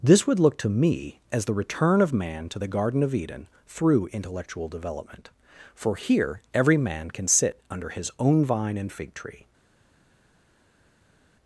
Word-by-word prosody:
This 180 +10 +8
would 275 -8 +2
look 155 -5 +5
to 110 - -1
me 135 +10 0
as 115 -4 -1
the 110 - -1
return 160 - +2
of 190 -6 +3
man 85 - -4
to 105 - -9
the 100 -1 -6
garden 115 +8 0
of 135 -2 -1
Eden 80 -10 -6 0.2
through 160 -6 +2
intellectual 90 -5 -9
development, 85 -1 -11 0.5
for - - -3
here - - 0
every 155 +6 +5
man 85 - -4
can 95 -3 -9
sit - - +5
under - - -9
his - - -6
own 145 +5 +4
vine 110 -5 -2
and 100 0 -8
fig - - -12
tree." - - -15
110 Hz, 160 wpm, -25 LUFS, 90-145 Hz, 0.5 s, This